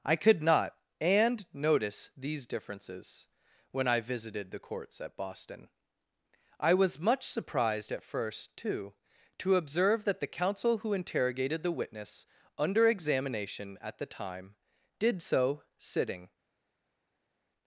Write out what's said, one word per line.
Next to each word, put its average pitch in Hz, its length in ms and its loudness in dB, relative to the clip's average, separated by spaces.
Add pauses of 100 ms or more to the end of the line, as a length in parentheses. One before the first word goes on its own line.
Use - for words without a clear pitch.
I 156 120 2
could 190 260 6
not 143 340 4 (240)
and 208 540 2
notice 143 640 0
these 139 300 -4
differences, - 800 -8 (420)
when 135 160 0
I 120 140 4
visited 107 500 -6
the 101 80 -8
courts - 440 -8
at 78 140 -8
Boston. 95 540 -10 (920)
I 165 140 4
was 190 260 2
much 220 240 2
surprised 117 680 0
at 107 120 -6
first, - 540 -6
too, 113 360 -4 (460)
to 190 160 4
observe 185 500 2
that 196 160 0
the 139 60 -2
counsel 208 520 0
who 208 160 -2
interrogated 139 680 0
the 175 100 0
witness 110 540 -6 (320)
under 196 300 4
examination 131 960 -2
at 107 160 -8
the 143 80 -4
time, 95 500 -10 (420)
did 208 240 0
so 139 420 2 (140)
sitting. 101 520 -2 (1400)